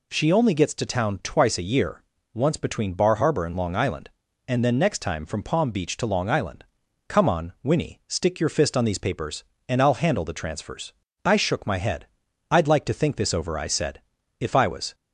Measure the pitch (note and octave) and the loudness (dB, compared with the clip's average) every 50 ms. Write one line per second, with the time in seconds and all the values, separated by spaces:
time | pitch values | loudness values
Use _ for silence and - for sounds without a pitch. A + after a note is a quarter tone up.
0 | _ _ - - D3+ D#3 F3 A3 A#3+ A#3 D#3+ C#3 D3 - - - A#2 - - B2+ | _ _ -4 0 2 4 4 4 4 4 4 4 2 2 2 -6 -6 -4 -2 -2
1 | A2+ G#2 G2+ F#2 - - - D#3+ C#3 A#2 - - F2 F#2 A#2+ C#3 G2 D#2+ - - | 0 0 -2 -4 -8 -2 2 2 4 4 2 -2 -4 0 2 2 2 0 -2 -12
2 | _ _ _ _ _ _ _ A2 B2+ D#3 D3+ - - B2+ - - A2 F#2+ F2 F2+ | _ _ _ _ _ _ _ 0 0 0 0 -2 -6 -6 -4 -4 -4 -4 0 2
3 | G#2 G#2+ A2 G#2 A#2+ D#3+ D#3 G2+ E2+ E2+ E2+ F#2 F2+ E2+ F2 G2+ C3+ B2+ E2 C#2 | 4 4 4 4 2 0 2 0 -4 -4 -4 -4 -4 -2 -2 -2 -2 -2 -2 -6
4 | - - _ _ _ _ _ _ _ - B2+ A#2+ A#2 B2 A#2+ B2+ E3+ G#3 - - | -12 -18 _ _ _ _ _ _ _ -2 0 2 2 2 2 2 2 0 0 -2
5 | - G2+ E2+ D#2 D#2 - - G#2 - - - E3 D#3+ B2+ G2 G2+ F2 - - - | -4 -4 -4 -4 -6 -6 -6 -8 -4 -2 0 0 0 0 -2 -4 -6 -6 -6 -6
6 | - A2+ G2 F2+ F2+ G#2 C3+ D#3 A2 D2 C2 - - _ _ _ _ _ _ _ | -2 -2 -2 -2 0 0 -2 -2 -2 -6 -10 -16 -20 _ _ _ _ _ _ _
7 | _ _ - G#3 G3 C3 F2+ E2 E2 F2 - _ - B2 E3+ D3 - - - _ | _ _ 2 2 4 4 2 0 -4 -8 -14 _ -2 0 0 0 0 -4 -12 _
8 | _ _ - - - F3 F3+ - E3 D3+ - - - E3 - C3 A#2 A2 F#2+ - | _ _ -6 0 0 -2 0 0 -2 0 2 2 2 2 2 0 0 2 0 0
9 | - G2+ F2 - D#2 D2+ - - _ _ _ _ _ - B2+ B2 C3 D3 C3 - | -2 -4 -4 -4 -6 -8 -8 -12 _ _ _ _ _ -2 0 4 4 4 4 2
10 | D#3+ E3+ C3+ G2+ E2 E2 E2 - - E2 D2+ - - - C2 - - - _ _ | 0 0 0 0 -2 -4 -6 -6 -6 -8 -8 -8 -10 -14 -14 -14 -14 -18 _ _
11 | _ _ _ _ _ F3+ G#3 G#3 - - C#3 - - A2 G2 F2+ F2 A2+ E2 - | _ _ _ _ _ 2 2 2 2 0 -2 -2 -2 -2 -2 0 0 -2 -4 -4
12 | - _ _ _ _ _ _ _ _ _ D3+ E3+ E3 C#3+ D#3 D3 - - A2 - | -8 _ _ _ _ _ _ _ _ _ 4 4 6 4 2 2 2 -2 -2 0
13 | D3+ D3+ - - G#2 - - E2+ D#2 E2 D#2 D2+ D2+ D#2 - - E2+ C#2+ C#2 - | 0 -2 0 -2 -2 -2 -2 -2 -2 -2 -4 -4 -4 -4 -4 -4 -4 -6 -8 -12
14 | _ _ _ _ _ _ _ _ C3 - - C3+ A#2+ F#2 - C#2 - - - _ | _ _ _ _ _ _ _ _ -6 2 2 2 2 2 -2 -6 -10 -12 -12 _
15 | _ _ | _ _